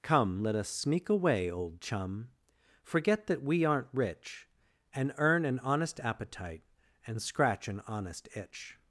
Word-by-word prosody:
Come, 110 - +3
let 110 0 +1
us 105 -2 -2
sneak 165 +7 -1
away, 170 - +3
old 85 -1 -6
chum; 100 +2 -5 0.5
forget 210 +6 +2
that 180 -7 0
we 165 +4 +3
aren't 150 -5 +2
rich, 120 - -3 0.5
And 135 +1 -1
earn 160 +2 +5
an 130 -2 0
honest 145 +5 0
appetite, 105 -8 -6 0.4
and 110 -1 -6
scratch - - +1
an 100 +1 -6
honest 105 -6 -7
itch. - - -11
125 Hz, 150 wpm, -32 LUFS, 100-155 Hz, 0.5 s, earn